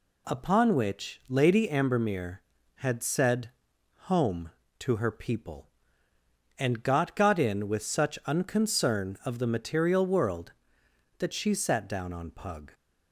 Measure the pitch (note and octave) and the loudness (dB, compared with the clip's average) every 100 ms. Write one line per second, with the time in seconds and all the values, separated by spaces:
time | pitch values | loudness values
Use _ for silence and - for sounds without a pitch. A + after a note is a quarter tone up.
0 | _ _ - C3 - G3+ A#3 D3+ G#2 - | _ _ -8 -6 2 4 4 4 0 -4
1 | - - - C3 D#3 G#3 G#3+ C#3+ C3+ B2 | -10 -14 -4 4 6 6 2 0 2 2
2 | A2 F#2+ F2 F#2+ _ _ _ _ C3 A#2+ | 0 -2 -6 -12 _ _ _ _ -4 -2
3 | - - B2+ B2 A#2 _ _ _ _ _ | -2 2 2 2 -4 _ _ _ _ _
4 | - F#3 B2 F2 E2 _ _ _ - A2 | 0 2 2 0 -8 _ _ _ -2 0
5 | A2+ - - A#2 - C#2+ - _ _ _ | -2 -4 -4 -4 -4 -14 -16 _ _ _
6 | _ _ _ _ _ - C3 A#2 B2+ C#3 | _ _ _ _ _ -4 -2 0 2 2
7 | E3+ - G#3 F#3 B2 G2+ G2+ G#2+ - - | 0 2 2 4 2 0 -2 -4 -2 0
8 | D3+ - - D#3 F#3 G#3+ A3 - C#3 G#2+ | 0 -2 -4 -2 0 0 0 2 0 0
9 | F#2+ G2 C3+ A#2+ B2 A2+ - D#3 E3+ F#3 | -4 -6 -8 -4 -2 -2 -2 -2 2 0
10 | F#3 F#3 A2+ E2+ E2+ _ _ _ _ _ | 0 0 0 -4 -10 _ _ _ _ _
11 | _ _ F3 - G#3 G3 - A#2+ F#2+ G2+ | _ _ -6 -2 -2 0 0 -2 -2 -6
12 | F2+ F2 E2 - F#2+ D#2 D2+ _ _ _ | -6 -8 -10 -12 -12 -12 -16 _ _ _
13 | _ | _